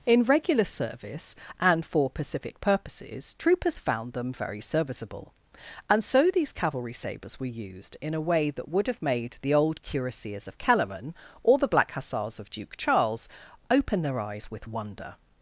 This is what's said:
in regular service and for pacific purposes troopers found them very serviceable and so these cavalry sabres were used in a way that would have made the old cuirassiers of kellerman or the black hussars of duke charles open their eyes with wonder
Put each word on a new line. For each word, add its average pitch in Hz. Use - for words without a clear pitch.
in 240
regular 269
service 123
and 170
for 143
pacific -
purposes -
troopers 349
found 120
them 123
very 104
serviceable 123
and 214
so 285
these 320
cavalry 127
sabres -
were 127
used 95
in 156
a 160
way 156
that -
would 190
have -
made 120
the 139
old 156
cuirassiers 120
of -
kellerman 123
or 262
the 262
black -
hussars 113
of 101
duke -
charles 123
open 254
their 131
eyes 104
with 110
wonder 104